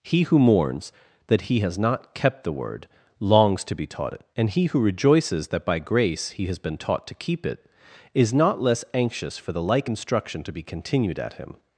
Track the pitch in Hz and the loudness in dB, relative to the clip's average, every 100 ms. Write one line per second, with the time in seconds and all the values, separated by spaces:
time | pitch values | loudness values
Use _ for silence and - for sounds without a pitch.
0 | - 170 165 156 123 101 69 67 - _ | 0 0 4 6 6 6 2 -4 -10 _
1 | _ _ _ 110 - 120 101 90 113 127 | _ _ _ 0 2 -2 0 0 -2 -2
2 | - - 135 - 87 69 57 55 - _ | -8 0 0 0 -8 -6 -8 -10 -16 _
3 | _ _ 98 107 104 92 - 82 78 - | _ _ 6 6 6 2 -4 -8 -8 -8
4 | 65 - _ - 110 175 180 147 107 92 | -8 -10 _ -2 0 0 0 2 2 2
5 | 135 160 - 82 76 85 - 82 73 113 | 4 4 2 -4 -4 -4 -2 -4 0 0
6 | 107 78 - - 92 87 82 78 - 98 | 0 -2 -8 -8 -6 -6 -6 -6 -4 -4
7 | - - - 170 - - _ _ - - | -4 -10 -6 -4 -6 -8 _ _ -20 -20
8 | _ 139 113 131 170 - 127 117 - 127 | _ 2 2 4 2 2 0 -2 -2 -2
9 | 120 - 71 - - 85 85 127 131 110 | -2 -4 -10 -8 -6 -4 0 0 -2 -8
10 | - 113 - 80 - 80 - 82 - 139 | -2 -4 -4 -10 -10 -12 -10 -12 -2 0
11 | 104 76 58 - - - _ | 0 -4 -8 -10 -16 -18 _